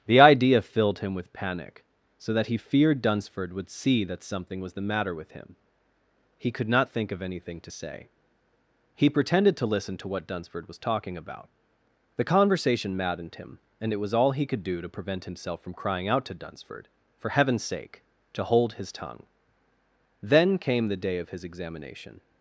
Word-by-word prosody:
The 115 +4 +7
idea 130 -4 +10
filled 105 -2 0
him 100 -2 -5
with 90 -1 -9
panic, 90 -5 -8 0.3
so 110 - -5
that 110 -1 +1
he 115 - -1
feared 140 +4 +3
Dunsford 100 -5 -2
would 95 -1 -8
see 130 -5 +1
that 90 -1 -9
something 95 -1 -8
was 95 -1 -9
the 100 - -9
matter 105 -2 -2
with 80 -1 -13
him: - - -18 0.8
he 125 - -2
could 125 -1 -5
not 130 +3 +4
think 110 -3 -4
of 100 -2 -7
anything 90 -3 -9
to - - -17
say; - - -12 0.9
he 145 - +5
pretended 175 +7 +3
to 120 - -1
listen 100 -3 -3
to 95 - -12
what 95 -1 -5
Dunsford 90 -3 -10
was - - -16
talking 90 -2 -3
about; 80 - -14 0.7
the - - 0
conversation 165 - +3
maddened 90 -3 -4
him; - - -16 0.2
and 110 0 -3
it 105 - -2
was 105 +2 -3
all 125 +4 +5
he 140 +1 -2
could 130 -1 -4
do 90 -2 -4
to 90 - -10
prevent 95 0 -8
himself 90 -1 -9
from 90 - -12
crying 95 0 -4
out 130 +4 +1
to 95 - -9
Dunsford - - -15 0.3
for - - -5
Heaven's 130 -6 +3
sake - - -8 0.3
to - - -3
hold 115 -1 +3
his 100 -4 -10
tongue. - - -12 1.0
Then 165 - +5
came 120 -7 0
the 100 0 -5
day 90 -2 -1
of 85 -2 -8
his 95 0 -10
examination. 85 -5 -12
105 Hz, 190 wpm, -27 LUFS, 90-125 Hz, 1.0 s, idea